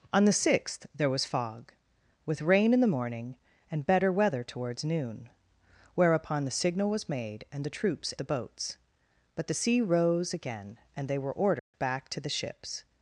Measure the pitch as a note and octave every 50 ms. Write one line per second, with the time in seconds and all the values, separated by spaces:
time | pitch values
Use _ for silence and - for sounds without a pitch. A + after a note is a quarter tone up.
0 | _ _ - G3 G3+ G#3 G3 - - E4 A#3 - - - - - - - _ C#3
1 | D#3 C#3 C3 C3+ - - - C3+ A#2+ A2+ A2 A#2 A#2+ - _ _ _ _ _ _
2 | _ _ _ _ _ - D#3 - D3 D#3+ F#3+ G3 G#3+ A3+ A#3+ B3+ B3+ A3 D#3+ B2+
3 | B2 A#2+ A#2+ A#2 A#2 B2 B2+ _ _ _ _ _ _ _ E3 D3+ C#3 - F#3+ F#3
4 | F#3 F#3+ F3+ F#3+ G#3 G3+ D3 B2 B2 - - B2 B2 B2 B2 - - D3+ E3 D#3+
5 | C3+ A#2 G#2+ A#2 A#2+ A2 _ _ _ _ _ _ _ _ _ _ - _ _ -
6 | F3+ E3+ D#3+ D#3+ - - D3+ D3 C#3+ C3 - - - F3+ E3+ F#3 G3+ G#3 G#3 G#3+
7 | - - D3 B2+ A#2 G#2+ G#2+ A2 - _ - C#3+ C#3+ D3 - - - G3+ D3 -
8 | - - - - C#3+ - D3+ B2+ G#2 - _ - - - - _ _ _ _ _
9 | _ _ _ _ _ _ _ - D#3+ - D#3+ - - A#3 A#3+ B3 A#3 F#3 E3+ E3+
10 | E3+ E3+ E3+ E3+ F3 F3 - E3 - C3+ A#2 G#2 G2 G2+ A2+ - _ _ _ C#3+
11 | C#3 C3 C#3 C#3 C3+ C#3 - - G3 G#3 E3 - _ _ _ _ C#3 C3 B2+ C3+
12 | _ _ - D#3 C3+ D3 - - - - - _ - - - - - _ _ _